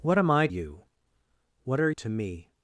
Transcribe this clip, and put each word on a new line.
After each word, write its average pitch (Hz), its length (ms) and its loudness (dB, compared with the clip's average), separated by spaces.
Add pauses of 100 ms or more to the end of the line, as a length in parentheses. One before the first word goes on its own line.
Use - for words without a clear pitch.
What 170 160 2
am 180 140 4
I 151 160 4
you? 82 360 -6 (800)
what 131 180 -2
are 156 100 2
to 113 180 -6
me? 98 400 -6 (140)